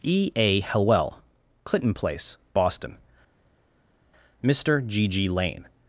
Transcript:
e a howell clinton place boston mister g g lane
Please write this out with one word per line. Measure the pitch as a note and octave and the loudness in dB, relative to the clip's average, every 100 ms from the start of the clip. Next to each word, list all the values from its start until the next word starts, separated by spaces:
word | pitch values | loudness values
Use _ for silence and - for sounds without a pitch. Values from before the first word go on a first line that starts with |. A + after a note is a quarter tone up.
e | - F#3+ G3 | 0 0 0
a | A2+ G#2+ G2 | 2 2 2
howell | - A2 G2+ G2+ D2 - _ _ _ _ | 0 0 4 2 2 -8 _ _ _ _
clinton | - G#3 A#2+ | -4 -2 0
place | - F2+ D2+ - - _ | -2 -4 -4 -8 -10 _
boston | G2 F2+ - A#1+ - _ _ _ _ _ _ _ _ _ _ _ _ _ _ | 0 0 -2 -10 -14 _ _ _ _ _ _ _ _ _ _ _ _ _ _
mister | B2 C#3+ - D3 | 0 0 2 0
g | A#2+ G#2 G#2 | 0 0 2
g | F#2+ F#2+ | 2 0
lane | F2+ F2+ - - _ | 0 -2 -4 -18 _